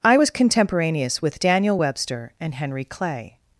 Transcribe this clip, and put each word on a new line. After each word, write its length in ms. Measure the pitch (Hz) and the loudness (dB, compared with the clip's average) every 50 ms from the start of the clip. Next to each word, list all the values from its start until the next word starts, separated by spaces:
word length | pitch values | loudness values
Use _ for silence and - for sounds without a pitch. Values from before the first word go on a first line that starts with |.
| - | 6
I 140 | 226 247 | 6 6
was 140 | 277 302 285 | 6 4 2
contemporaneous 920 | _ - 254 233 - 226 208 190 185 175 165 160 160 151 131 123 - - | _ 2 2 4 4 2 2 2 0 -2 0 0 -2 -2 -2 -4 -4 -2
with 200 | - 151 - - | -4 -4 -2 0
Daniel 400 | - 180 180 190 202 208 202 180 | 0 2 2 2 2 0 0 0
Webster 560 | 160 139 135 - - - 127 117 117 117 _ _ | 0 -2 -2 -4 -6 -6 -6 -8 -8 -14 _ _
and 180 | 165 160 135 | -8 -8 -6
Henry 280 | 127 151 139 135 135 131 | -6 -6 -6 -6 -8 -8
Clay. 540 | _ - - 190 170 147 120 110 - _ _ _ _ _ | _ -8 -6 -6 -6 -6 -8 -10 -14 _ _ _ _ _